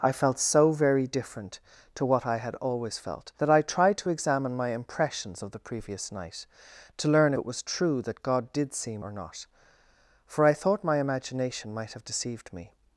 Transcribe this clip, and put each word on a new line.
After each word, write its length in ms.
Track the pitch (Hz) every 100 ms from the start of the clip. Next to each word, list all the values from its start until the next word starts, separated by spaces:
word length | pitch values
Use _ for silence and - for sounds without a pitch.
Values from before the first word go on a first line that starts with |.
I 80 | 127
felt 280 | 131 139 127
so 320 | - 151 156
very 340 | 151 143 139
different 540 | 131 131 - - 95 - _ - -
to 120 | -
what 200 | 131 131
I 120 | 123 113
had 180 | 117
always 420 | - 131 123 117 -
felt, 360 | - 80 - -
that 140 | 151
I 100 | 151
tried 360 | 147 - 190 208
to 100 | 180
examine 480 | 160 160 135 131
my 140 | 127 123
impressions 720 | 117 120 - 151 - 104 87
of 80 | 101
the 80 | 107
previous 500 | - 117 104 95 -
night, 360 | 101 85 - - - - - - -
to 120 | 156
learn 240 | 151 151 139
it 80 | -
was 180 | 123
true 400 | - - 175 135
that 180 | 113 -
God 300 | 131 127 117
did 200 | 147 139
see 280 | - 120 107
or 120 | 101
not; 360 | 104 82 - - _ _ _ _ _ _ _ _
for 180 | -
I 80 | 151
thought 320 | 147 190 208
my 140 | 170 147
imagination 760 | 139 131 - 131 127 - 110
might 200 | 107 110
have 120 | 113
deceived 480 | - 117 123 117 -
me. 220 | 90 90 _ _